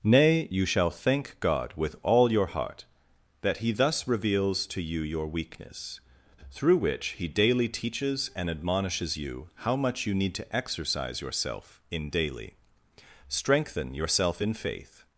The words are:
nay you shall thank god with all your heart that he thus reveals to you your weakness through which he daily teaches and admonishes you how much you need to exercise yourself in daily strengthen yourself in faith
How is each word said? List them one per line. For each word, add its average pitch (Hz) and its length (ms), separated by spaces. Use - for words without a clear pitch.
nay 156 460
you 95 160
shall 90 240
thank 135 500
god 73 360
with 78 280
all 120 280
your 101 160
heart 71 380
that 95 160
he 113 140
thus 131 360
reveals 98 600
to - 140
you 80 200
your 78 260
weakness - 720
through 170 260
which 80 400
he 90 100
daily 117 400
teaches 135 680
and 90 140
admonishes 87 680
you 69 380
how 123 200
much 131 320
you 104 60
need 95 220
to - 200
exercise 71 680
yourself - 600
in 78 180
daily 67 440
strengthen 131 640
yourself 82 480
in 107 120
faith - 500